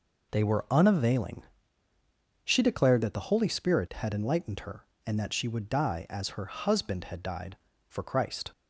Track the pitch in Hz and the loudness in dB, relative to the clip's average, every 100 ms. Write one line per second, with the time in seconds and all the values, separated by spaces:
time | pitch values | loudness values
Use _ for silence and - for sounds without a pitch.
0 | _ _ _ 107 104 107 - 139 196 185 | _ _ _ 0 2 2 2 6 6 6
1 | 117 127 92 - - _ _ _ _ _ | 2 2 -2 -8 -14 _ _ _ _ _
2 | _ _ _ _ - - 240 - 135 123 | _ _ _ _ -2 2 2 4 6 6
3 | 107 104 - 220 208 - 175 160 90 - | 2 -4 0 0 2 -2 2 2 0 -4
4 | 110 104 110 170 - 98 - - _ _ | -4 -2 0 -2 -2 -8 -8 -14 _ _
5 | - 107 104 - 120 113 101 135 147 82 | -4 -2 -2 -4 -4 -4 -2 0 0 -2
6 | - 101 95 - 95 - - 214 - 92 | -6 -8 -6 -8 -10 -4 0 0 0 -6
7 | - 92 92 87 87 - _ _ _ - | -6 -8 -6 -6 -10 -14 _ _ _ -8
8 | - 131 120 - - _ | -2 -2 -2 -6 -12 _